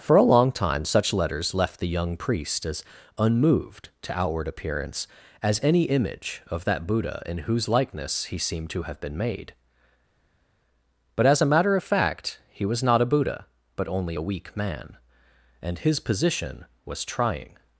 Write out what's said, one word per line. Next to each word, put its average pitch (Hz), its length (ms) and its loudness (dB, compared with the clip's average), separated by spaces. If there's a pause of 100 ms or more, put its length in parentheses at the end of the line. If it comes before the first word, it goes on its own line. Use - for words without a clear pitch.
For 151 140 4
a 208 80 8
long 131 280 6
time 76 320 0
such - 300 2
letters 80 400 -2
left 92 260 0
the - 80 -2
young 85 300 -2
priest - 480 -4
as 80 180 -6 (360)
unmoved, 117 720 2 (120)
to - 160 -6
outward 80 300 -2
appearance, 73 600 -6 (360)
as 104 200 0
any 165 200 4
image - 640 -2
of - 180 -6
that 85 220 -2
Buddha 107 400 -2
in 85 180 -6
whose 113 240 -2
likeness 110 560 -2
he - 140 -6
seemed 80 320 -6
to 90 120 -4
have 78 160 -8
been 73 160 -6
made. 104 380 -4 (1600)
But, 113 100 2
as 143 160 6
a 147 80 4
matter 185 280 4
of 180 60 0
fact, - 680 -2
he - 160 -4
was 117 180 -2
not 120 180 6
a 120 40 4
Buddha, 131 420 0 (300)
but 92 100 -2
only 92 300 -2
a 80 80 -4
weak 92 340 -6
man; 104 400 -6 (640)
and 87 180 -4
his 156 220 0
position 95 640 -2 (220)
was - 180 -8
trying. - 540 -4 (220)